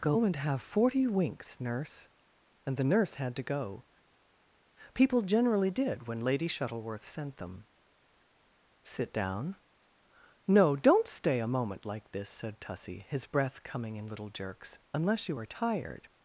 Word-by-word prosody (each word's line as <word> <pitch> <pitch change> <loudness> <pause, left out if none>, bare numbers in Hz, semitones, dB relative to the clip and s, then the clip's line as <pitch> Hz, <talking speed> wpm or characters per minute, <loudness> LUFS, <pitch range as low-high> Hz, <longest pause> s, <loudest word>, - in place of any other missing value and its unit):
Go 155 +10 +4
and 195 -6 +3
have 140 -3 -1
forty 255 +6 +4
winks, 190 - -1
nurse." 125 +4 -5 0.6
And 135 - -2
the 135 - 0
nurse 195 +7 +4
had 125 -3 -4
to 135 - -4
go; 135 -8 -4 1.1
people 250 -2 +5
generally 210 -1 +4
did 260 - -1
when 115 -1 -5
Lady 135 +7 +1
Shuttleworth 115 -8 -4
sent 145 -3 -8
them. 95 +3 -12 1.2
"Sit - - -5
down 105 - -3 0.9
no 190 -8 +8
don't 420 - +7
stay 130 - +1
a 115 +3 -1
moment 115 -7 -2
like 105 0 -8
this," 100 +1 -6
said 110 -1 -8
Tussie, 90 +1 -10
his 135 -4 -4
breath 135 -2 -1
coming 115 -4 -7
in 105 0 -9
little 105 -1 -9
jerks, 95 -2 -9 0.2
"unless 205 +9 +1
you 150 -8 -3
are 110 - -7
tired? 230 - -3
135 Hz, 150 wpm, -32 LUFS, -, 1.2 s, no